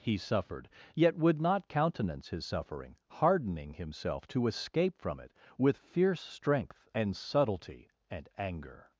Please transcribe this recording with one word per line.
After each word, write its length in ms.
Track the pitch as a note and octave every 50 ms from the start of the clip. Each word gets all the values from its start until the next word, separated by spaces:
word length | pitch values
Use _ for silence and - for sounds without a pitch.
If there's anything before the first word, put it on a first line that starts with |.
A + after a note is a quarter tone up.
| -
He 140 | B2 G#2+
suffered, 500 | F#2 - - A#2+ G2+ - - - C2+ - - - - - - _
yet 200 | - E3 E3 -
would 240 | E3+ D3+ E3+ D#3+ D3
not 280 | D#3 E3+ G3 G3+ -
countenance 640 | _ - D3 D3+ E3+ - - A2 F2 D2 D2 - -
his 140 | - E2 D2+
suffering, 520 | - G2+ E2+ D2+ - D#2 C#2+ B1+ B1+ - _ _
hardening 680 | _ - - D3+ E3 G3 F3+ C3 G2 F2 D#2 C#2+ D2+ D2+
himself 500 | - F2 - E2+ - - F2+ C#2+ C#2 -
to 200 | - - B2+ A#2+
escape 520 | A2+ - - - - - D#3+ F3 - - _
from 200 | - F#2 D2 C#2
it 120 | B1 - _ _ - - -
with 200 | - B2+ C#3 C3+
fierce 440 | - _ - - F3 F3+ F#3+ F3+ -
strength 680 | - - - - - D3 C#3+ C3 - - - _ _ _ -
and 220 | A2+ A2 G2+ F2+
subtlety 720 | - - - - C#3+ C#3+ A#2 G2 F2+ - - C#2 A#1+ - _ _ _ _ _
and 180 | - E2+ - - _
anger. 540 | - G2+ F#2+ F2+ D#2+ C#2 C2 A#1+ G1+ - _ _